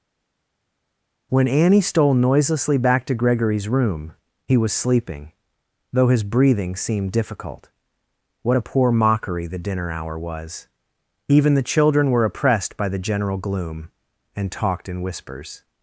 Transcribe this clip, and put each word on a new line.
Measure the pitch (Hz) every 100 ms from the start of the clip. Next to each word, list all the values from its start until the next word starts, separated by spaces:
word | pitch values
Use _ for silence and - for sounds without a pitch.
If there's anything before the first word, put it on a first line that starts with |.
| _ _ _ _ _ _ _ _ _ _ _ _ _
When | 131 127
Annie | 139 175 202
stole | 190 170 143
noiselessly | 131 127 139 147 156 - 139
back | 123 127 -
to |
Gregory's | 120 123 123 113 107 101
room | 131 120 80 78 - _ _ -
he | 127
was | 110
sleeping, | - 127 123 - 73 76 _ _ _ _ _ _
though | 123 127
his | 120
breathing | 101 117 139 107 90
seemed | 90 - 107 98
difficult. | 113 110 104 82 58 _ _ _ _ _ _ _ _
What | 117
a | 127
poor | - 135 127
mockery | 117 110 110 - 87 85
the | 90
dinner | 90 92 87
hour | 82 80 80
was! | 82 80 82 - - _ _ _ _ _ -
Even | 143 143
the | 139
children | 127 - 151 147 143
were | 123 107
oppressed | - 139 110 - -
by | 101
the | 95
general | 92 104 101 98
gloom | 98 98 85 80 80 _ _ _ _ -
and | 98
talked | - 104 90 -
in | 90
whispers. | 92 - - 67 - - _ _